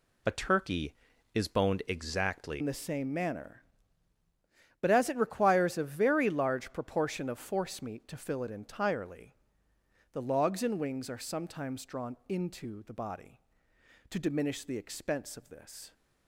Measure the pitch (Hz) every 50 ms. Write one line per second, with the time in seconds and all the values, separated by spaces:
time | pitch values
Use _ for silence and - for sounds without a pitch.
0 | _ _ _ _ _ 107 - - - - 185 190 - - 92 85 - 143 - _
1 | _ _ _ _ _ _ _ 110 101 - _ 107 98 98 98 90 - - 95 82
2 | 80 80 82 95 95 95 90 - - - 78 - 147 143 135 - - - 151 139
3 | 135 135 143 165 180 165 127 80 - - - - _ _ _ _ _ _ _ _
4 | _ _ _ _ _ _ _ _ _ _ _ _ _ _ _ _ - 175 208 240
5 | 254 - 277 247 226 - - - 208 196 185 185 180 170 - 170 151 139 143 156
6 | 208 262 294 311 269 214 160 147 135 131 131 127 - - - - - - - 170
7 | 151 147 - - 147 127 120 - - - 202 190 180 - - - - 120 107 120
8 | _ - 160 139 - - 147 127 127 113 107 104 104 - - - 208 208 175 120
9 | 95 87 87 - - - _ _ _ _ _ _ _ _ _ _ _ _ _ _
10 | _ _ _ 139 123 127 135 135 147 175 196 190 240 240 220 170 151 139 131 131
11 | 127 - 123 117 - - - 160 170 170 - 165 143 131 131 131 - - - 131
12 | 123 120 123 _ _ - 196 180 180 175 175 - - 117 107 104 107 - 113 123
13 | 117 107 92 - - - - _ _ _ _ _ _ _ _ _ _ _ - _
14 | _ - - 185 147 151 143 151 143 143 139 - - - 131 110 - - - -
15 | - - 151 139 - - - - - - - 76 - - - - - - _ _
16 | _ _ _ _ _